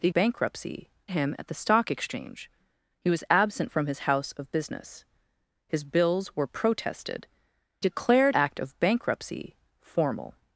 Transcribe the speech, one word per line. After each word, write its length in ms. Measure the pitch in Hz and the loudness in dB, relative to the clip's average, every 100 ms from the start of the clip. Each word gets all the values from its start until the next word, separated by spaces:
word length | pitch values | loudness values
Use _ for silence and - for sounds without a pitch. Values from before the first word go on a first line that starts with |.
They 100 | 180 | 2
bankruptcy 760 | 170 226 - 117 - - - - _ - | 4 2 0 -4 -4 -10 -12 -14 _ -6
him 240 | 175 143 - | -2 -2 -4
at 100 | - | -10
the 60 | |
Stock 360 | 160 - 220 226 | -8 2 2 2
Exchange; 580 | 143 - 95 65 - - _ _ _ _ _ | -4 -6 -8 -10 -16 -20 _ _ _ _ _
he 100 | 175 | 0
was 140 | 170 - | 0 4
absent 420 | 180 214 - 170 | 4 4 0 -2
from 140 | 160 | 0
his 160 | 147 143 | -2 -2
house 320 | - 139 - | 0 0 0
of 180 | - 143 | -12 -4
business: 540 | 160 151 - - - _ _ _ _ _ _ _ | -4 -4 -12 -12 -20 _ _ _ _ _ _ _
his 180 | 156 | -4
bills 500 | 143 175 170 185 190 | 0 2 2 2 -2
were 120 | - 139 | -4 -4
protested: 800 | - 226 220 - - - 50 - _ _ _ _ _ | 0 0 0 -4 -8 -10 -10 -12 _ _ _ _ _
declared 560 | 190 - - 247 277 | -2 0 4 6 6
act 260 | 226 143 - | 2 0 -2
of 180 | 135 _ | -8 _
bankruptcy 760 | 180 240 - 113 - - - _ _ _ | 0 2 0 -4 -6 -10 -10 _ _ _
formal. 540 | _ - 147 107 57 _ _ | _ 0 0 -2 -8 _ _